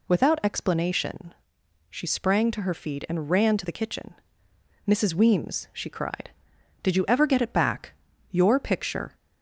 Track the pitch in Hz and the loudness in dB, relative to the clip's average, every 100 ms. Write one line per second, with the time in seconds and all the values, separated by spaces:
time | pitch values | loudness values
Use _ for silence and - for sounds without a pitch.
0 | - 180 277 320 202 - - 165 175 180 | 0 2 4 4 0 -2 -2 0 0 -2
1 | - - 170 - _ _ _ _ _ - | -6 -10 -16 -20 _ _ _ _ _ -10
2 | 175 - 185 202 233 220 185 170 156 139 | -6 -2 0 2 0 -2 -4 -4 -6 -6
3 | - 170 147 185 220 214 170 - 220 - | -4 -6 0 2 4 2 -2 -6 -6 -6
4 | - - _ _ _ _ _ _ - 202 | -12 -18 _ _ _ _ _ _ -2 0
5 | 196 160 226 190 - - - - - - | 0 4 4 4 -2 -10 -12 -12 -12 -6
6 | - - - _ _ _ _ _ 190 175 | -8 -6 -14 _ _ _ _ _ 0 2
7 | 180 247 294 254 233 - 127 104 - _ | 2 2 4 2 2 0 0 -2 -12 _
8 | _ _ _ 175 185 269 - 190 - - | _ _ _ 2 4 4 0 -4 -2 -6
9 | - _ _ _ | -8 _ _ _